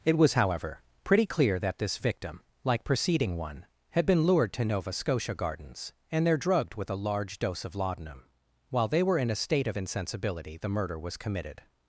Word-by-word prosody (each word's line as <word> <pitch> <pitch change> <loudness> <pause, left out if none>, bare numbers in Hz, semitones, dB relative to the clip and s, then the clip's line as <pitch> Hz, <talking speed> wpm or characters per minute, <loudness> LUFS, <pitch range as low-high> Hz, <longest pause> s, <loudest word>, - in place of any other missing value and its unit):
It 160 0 +4
was, 155 -3 +7
however, 95 -9 0 0.2
pretty 205 +3 +5
clear 125 - +3
that 95 -1 -2
this 105 -5 -1
victim, - - -4 0.2
like 120 -2 +1
preceding 140 - +1
one, 75 -4 -9 0.2
had 170 - +2
been 180 -5 +5
lured 175 -1 +5
to 120 - -1
Nova 100 -5 -2
Scotia - - -1
Gardens, 70 -4 -7 0.2
and 160 +1 +2
there 165 -1 +5
drugged 175 -5 +1
with 100 -2 -6
a 100 - -2
large 100 -1 -3
dose 90 -2 -3
of - - -9
laudanum. 85 -8 -5 0.5
While 120 -3 +2
they 165 +7 +3
were 185 -2 +3
in 125 -3 0
a 110 - 0
state 135 +4 +1
of 110 - -3
insensibility 95 -3 -4
the 100 +5 -6
murder 95 -5 -2
was 85 +2 -7
committed. 90 -8 -6
105 Hz, 195 wpm, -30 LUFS, -, 0.5 s, was